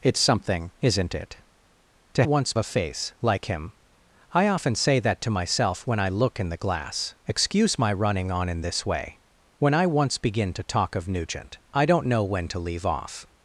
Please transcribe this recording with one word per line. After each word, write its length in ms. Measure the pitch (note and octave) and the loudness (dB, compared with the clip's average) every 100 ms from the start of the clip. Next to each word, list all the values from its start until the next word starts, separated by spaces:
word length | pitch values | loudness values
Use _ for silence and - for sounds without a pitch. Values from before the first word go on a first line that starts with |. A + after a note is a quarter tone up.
It's 180 | C3 - | 2 2
something 520 | - G#2+ - F2+ E2+ _ | 2 2 0 -4 -4 _
isn't 320 | C3+ G2 F2 | 0 2 -2
it? 240 | D2+ - - - _ _ _ _ _ _ | -4 -10 -18 -20 _ _ _ _ _ _
to 100 | - | 2
once 320 | C#3+ D3 C3 A2+ | 4 4 2 -2
a 60 | |
face 480 | - - D#2+ - - - | 0 -2 -2 -6 -10 -2
like 240 | A#2 G2 - | 0 0 -2
him. 260 | E2+ E2+ _ _ _ _ _ _ | -6 -6 _ _ _ _ _ _
I 140 | E3+ G3+ | 2 2
often 280 | G3 C#3+ A2 | 2 0 0
say 240 | - C3 | 2 4
that 220 | G#2+ F#2+ | 2 0
to 80 | A#2+ | -2
myself 560 | G2 F2 - G#2+ F2 - | -2 -2 0 0 0 -2
when 140 | A2 | 0
I 100 | G2 | 0
look 300 | F#2+ B2+ - | 2 0 0
in 100 | F2+ | -6
the 60 | E2+ | -4
glass. 580 | G2 E2+ C2+ - - - - | -2 -4 -4 -8 -8 -10 -6
Excuse 500 | - - G3 A3 - | -2 2 4 2 4
my 140 | A2 | 0
running 400 | G2 G#2 G2 F#2 | 2 0 0 0
on 180 | F2+ F2+ | 0 -2
in 120 | E2+ | -2
this 220 | E2 - | -4 -4
way. 360 | G2+ D#2 - - _ _ _ _ | -2 -4 -4 -16 _ _ _ _
When 160 | C#3+ | 2
I 120 | D3+ F#3 | 2 2
once 320 | D3 C#3 - | 2 2 0
begin 340 | A#2+ G#2+ G2 | -2 0 -2
to 100 | - | -4
talk 320 | - A#2 F#2+ G2+ | -2 0 0 -2
of 120 | F2 | -2
Nugent, 500 | F#2 D#2+ - - - _ | -4 -4 -8 -12 -20 _
I 140 | C#3 D3+ | 0 4
don't 200 | F3 C3+ | 4 4
know 180 | A#2 | 0
when 240 | G2 G2 F2 | 2 -2 -2
to 100 | F2+ | -4
leave 260 | F2 E2+ F#2 | -4 -2 -2
off." 400 | D2+ - - - _ | -2 -6 -16 -18 _